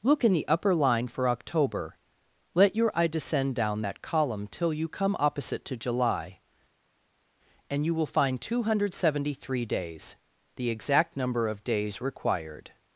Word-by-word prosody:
Look 290 +3 +4
in 225 -4 +6
the 160 - 0
upper 170 +5 +3
line 125 -7 +3
for 130 +1 0
October, 135 +4 -1 0.6
let 195 +3 +6
your 225 0 +3
eye 170 - +4
descend 140 -4 -1
down 110 -2 0
that 100 -2 -5
column 120 -11 -1
till 170 - -1
you 160 +1 -2
come 195 +4 -1
opposite 145 -2 -1
to 130 - -5
July, 120 -7 -1 1.3
and 140 +1 -1
you 165 +1 +1
will 160 -1 +1
find 130 -3 +1
two 235 - -1
hundred 210 -3 +1
seventy 145 -4 0
three 125 -3 -3
days, 85 -6 -5 0.4
the 125 -2 -1
exact 140 +9 +2
number 125 -3 0
of 110 -1 -5
days 105 -3 -1
required. 85 - -3
135 Hz, 160 wpm, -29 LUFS, 115-165 Hz, 1.3 s, in